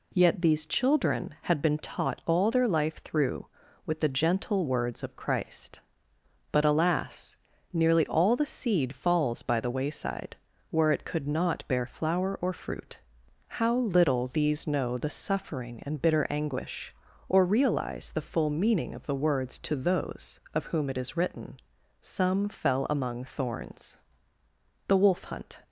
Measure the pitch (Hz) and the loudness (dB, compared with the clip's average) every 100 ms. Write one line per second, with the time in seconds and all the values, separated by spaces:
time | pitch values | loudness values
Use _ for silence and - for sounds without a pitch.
0 | _ 175 175 180 165 156 - - 254 294 | _ 2 4 4 2 2 -2 -2 2 2
1 | 151 123 - - - 156 147 151 - - | 2 -2 -6 -10 -2 2 2 0 -4 -2
2 | 147 131 - 170 208 247 247 160 151 - | -2 -2 0 2 2 2 0 0 0 -4
3 | - 156 131 80 - _ - _ - 160 | -4 0 0 -2 -10 _ -20 _ -6 -2
4 | 151 131 160 190 - 202 147 123 120 117 | 0 2 2 0 0 -2 0 0 0 -4
5 | 123 - - 127 - - - - _ _ | -8 -8 -2 -2 -2 -12 -16 -18 _ _
6 | _ _ _ _ _ 151 151 147 175 147 | _ _ _ _ _ 2 4 4 2 0
7 | - - - - _ _ _ 170 160 165 | -4 -12 -14 -18 _ _ _ 0 4 4
8 | - 160 190 247 294 - 240 196 127 - | 4 2 2 2 0 0 0 2 0 -2
9 | 180 175 135 120 - 117 117 127 139 - | 0 2 2 -2 0 0 0 -2 -4 -4
10 | - 57 - - _ _ _ 160 156 147 | -6 -6 -10 -16 _ _ _ 2 2 2
11 | - 160 139 151 175 147 - 127 120 - | -2 -4 -2 0 0 -2 -2 -2 -2 -4
12 | 160 175 190 196 180 180 - - - - | -2 0 -2 -2 -4 -4 -6 -8 -8 -20
13 | _ - - _ _ - 233 240 233 180 | _ -20 -20 _ _ -2 0 2 4 4
14 | 135 127 127 156 151 147 - 147 123 123 | 6 4 0 2 2 0 0 0 0 -2
15 | 147 - - 196 - 135 120 120 - 151 | -2 -2 0 -2 -2 -6 -6 -8 -6 2
16 | 165 156 - 147 151 139 - - - - | 2 4 0 -2 -2 -4 -6 -12 -14 -18
17 | - - - 190 180 220 269 151 62 64 | -20 -20 2 4 4 4 4 2 -2 -6
18 | - - - 170 151 147 214 202 120 - | -4 -6 -2 0 0 2 2 2 0 -6
19 | - 139 151 139 131 - - 143 139 180 | -4 -2 0 0 -2 -6 -4 -2 2 0
20 | - - - - - 160 - 165 139 127 | -2 -8 -12 -16 -4 -4 -2 -2 -2 -4
21 | 127 165 180 - - 131 _ _ _ _ | -4 -2 -2 -2 -12 -14 _ _ _ _
22 | - - 185 190 202 - 143 131 135 147 | -8 0 2 2 -2 0 0 2 0 0
23 | 127 120 127 - 127 113 - - - - | -2 -4 -8 -4 -4 -4 -8 -12 -14 -14
24 | _ _ _ _ _ _ _ _ - 190 | _ _ _ _ _ _ _ _ 2 6
25 | 202 175 - - - - _ | 6 4 -4 -10 -10 -18 _